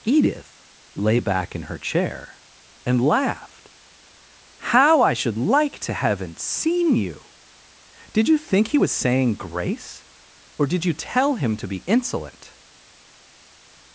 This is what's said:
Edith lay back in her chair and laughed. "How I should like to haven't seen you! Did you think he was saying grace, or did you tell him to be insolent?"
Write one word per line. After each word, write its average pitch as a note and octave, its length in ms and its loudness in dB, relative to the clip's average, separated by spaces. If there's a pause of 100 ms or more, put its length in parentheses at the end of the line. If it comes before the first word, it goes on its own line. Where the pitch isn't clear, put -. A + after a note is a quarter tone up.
Edith A3+ 600 0 (320)
lay G#2+ 240 2
back F#2 360 -2
in E2 80 -6
her D#2 140 -8
chair G2 680 -4 (420)
and B2 140 2
laughed. G3+ 680 -2 (880)
"How C#4+ 440 4
I F3 120 4
should A2+ 240 -2
like C4 420 0
to - 140 -6
haven't F#2+ 460 -2
seen E4+ 560 0
you! F#2 360 -4 (840)
Did A3 140 2
you D#4 100 4
think G#3+ 320 0
he D4 80 0
was A3 160 2
saying B2+ 440 0
grace, F2+ 680 -6 (520)
or D3 100 2
did E3+ 180 -2
you F3 80 2
tell C4+ 420 0
him A#2+ 220 0
to G2+ 100 -8
be F#2+ 200 -6
insolent?" C#3 680 -4 (1400)